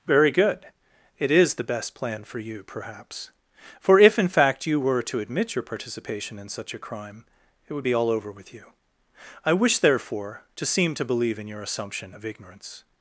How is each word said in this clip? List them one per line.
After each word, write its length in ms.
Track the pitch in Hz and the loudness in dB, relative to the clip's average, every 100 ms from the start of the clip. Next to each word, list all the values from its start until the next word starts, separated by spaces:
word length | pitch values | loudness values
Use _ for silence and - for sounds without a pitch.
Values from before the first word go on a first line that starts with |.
Very 260 | - 143 151 | 4 4 6
good 360 | 175 202 - - _ _ _ _ _ | 4 2 0 -12 _ _ _ _ _
it 100 | 139 | 2
is 240 | 160 165 | 4 4
the 100 | - | 0
best 300 | 113 120 - | -6 -6 -8
plan 300 | - 123 107 | -8 -8 -8
for 160 | 107 120 | -8 -10
you, 240 | 110 110 | -8 -12
perhaps; 680 | 95 113 101 101 - - - _ _ _ - - | -12 -12 -12 -16 -14 -14 -14 _ _ _ -20 -4
for 200 | - 190 | 4 8
if, 180 | 208 220 | 8 6
in 100 | 185 | 2
fact, 380 | - 139 - | 4 4 2
you 140 | - 151 | -2 0
were 240 | 131 127 | 2 0
to 160 | - 120 | -2 -6
admit 340 | 104 139 - | -4 -4 -4
your 80 | 127 | -6
participation 760 | - 110 110 110 - 104 - 104 | -6 -10 -10 -12 -8 -8 -8 -12
in 100 | 101 | -12
such 240 | - 107 | -12 -10
a 60 | 110 | -12
crime, 460 | - 110 104 104 _ _ _ _ _ | -10 -12 -12 -16 _ _ _ _ _
it 60 | |
would 100 | 147 | -4
be 120 | 127 | 0
all 160 | 120 117 | 2 2
over 220 | 110 104 | 0 -4
with 220 | 98 95 | -14 -18
you. 100 | 113 - _ _ _ _ _ - - | -20 -20 _ _ _ _ _ -20 -6
I 80 | 156 | 0
wish, 280 | 180 240 - | 2 2 4
therefore, 640 | 160 131 - 107 101 113 _ | 4 4 0 -8 -8 -14 _
to 100 | - | -8
seem 300 | 147 - 170 | -2 0 0
to 80 | 147 | -2
believe 340 | 123 120 120 107 | -2 0 0 -2
in 120 | 107 | -10
your 120 | 107 | -10
assumption 540 | 101 - 101 - 95 | -8 -8 -8 -10 -12
of 120 | 101 | -10
ignorance." 600 | 110 107 92 98 - - _ _ | -10 -10 -18 -18 -18 -18 _ _